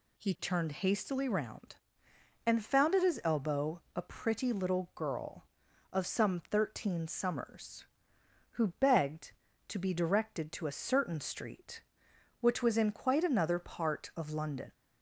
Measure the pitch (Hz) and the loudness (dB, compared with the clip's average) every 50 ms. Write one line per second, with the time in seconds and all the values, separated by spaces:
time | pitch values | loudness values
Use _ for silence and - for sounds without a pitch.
0 | _ _ _ _ - 202 180 _ - - 185 175 165 156 143 - - 190 202 - | _ _ _ _ -2 -2 -2 _ -4 -2 -2 0 0 -2 -4 -2 0 0 0 0
1 | - - 277 262 277 262 214 165 127 110 110 - - _ - _ _ _ _ _ | -2 -4 -2 -2 0 0 0 -2 -2 -4 -10 -14 -16 _ -20 _ _ _ _ _
2 | _ _ - - _ _ _ _ _ 233 226 233 208 - - 269 285 330 359 381 | _ _ -20 -20 _ _ _ _ _ 2 2 2 0 4 4 6 6 6 4 4
3 | 349 370 294 247 - 165 160 147 135 156 147 143 147 156 170 175 _ _ _ 180 | 4 4 2 2 0 0 0 2 0 0 0 0 -2 -2 -4 -8 _ _ _ -8
4 | - - - - - 226 220 - 262 247 226 196 185 180 185 185 180 - _ - | -8 -8 -16 -4 -2 -2 0 0 0 -2 0 0 0 0 0 0 -2 -6 _ -4
5 | 160 143 127 - - - - 180 - _ _ _ _ _ _ _ _ _ - 190 | -4 -2 -2 -2 -4 -8 -10 -14 -20 _ _ _ _ _ _ _ _ _ -2 -2
6 | 180 - - - 214 196 180 175 - - - 208 214 - _ - - 208 180 170 | -2 0 2 2 4 4 2 -2 -4 0 0 0 0 0 _ -4 -2 -2 -2 -2
7 | 160 160 - - - 185 165 143 - - - - - - - - - _ _ _ | -4 -4 -4 -4 -2 -2 -2 -4 -6 -8 -12 -16 -14 -14 -14 -16 -16 _ _ _
8 | _ _ _ _ _ _ _ _ _ _ _ - 233 190 - _ 262 277 262 180 | _ _ _ _ _ _ _ _ _ _ _ 0 0 0 2 _ 4 6 6 6
9 | 143 139 156 160 - - - _ _ _ _ _ _ - - 190 170 190 180 160 | 4 2 -4 -10 -14 -18 -20 _ _ _ _ _ _ -8 -6 -2 -2 -2 0 0
10 | 170 160 185 214 214 - _ - 156 156 - - 165 147 - - - - 254 269 | 2 2 2 2 0 -2 _ -6 -6 -6 -6 -4 -4 -4 -4 -4 -2 0 0 0
11 | 254 - 170 147 - - - - 135 117 120 - - - - - _ _ _ _ | 2 0 -4 -4 -4 -6 -6 -6 -8 -10 -10 -14 -14 -16 -16 -16 _ _ _ _
12 | _ _ _ _ _ _ _ _ - 240 240 - 240 233 202 226 214 214 208 - | _ _ _ _ _ _ _ _ 2 2 2 4 0 2 2 2 0 0 -2 -2
13 | - 254 269 311 349 339 277 202 165 160 175 170 - - - - 170 156 151 - | -2 0 2 2 2 2 2 2 2 2 0 -2 -2 -8 -6 -2 -2 -2 -2 -2
14 | - - _ 170 156 151 156 151 151 156 143 127 - - _ _ _ _ _ _ | -8 -12 _ -8 -8 -4 -4 -4 -4 -4 -4 -6 -8 -12 _ _ _ _ _ _